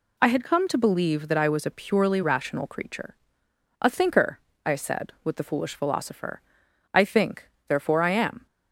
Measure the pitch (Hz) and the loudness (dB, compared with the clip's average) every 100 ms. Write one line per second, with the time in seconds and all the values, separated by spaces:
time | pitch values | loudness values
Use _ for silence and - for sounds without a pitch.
0 | _ _ 247 254 - 339 381 254 226 180 | _ _ 2 2 2 0 2 2 2 2
1 | 175 151 151 156 151 151 147 - - 202 | 2 0 0 2 2 0 -4 -10 -2 2
2 | 196 190 160 131 - 143 - - - - | 2 2 0 -2 -2 -8 -8 -10 -12 -12
3 | - _ _ _ _ _ _ _ 247 - | -14 _ _ _ _ _ _ _ -2 2
4 | 359 196 127 - _ _ - 143 - - | 2 4 2 -4 _ _ -4 -4 -4 -6
5 | - _ 160 - 151 147 160 - 143 - | -6 _ -6 -6 -6 -4 -6 -6 -4 -4
6 | - - - - _ _ _ _ _ - | -8 -12 -12 -12 _ _ _ _ _ 2
7 | 202 220 180 - - _ _ 143 - 156 | 4 2 0 -4 -20 _ _ -2 2 0
8 | 175 202 190 - _ _ _ | 2 0 -2 -4 _ _ _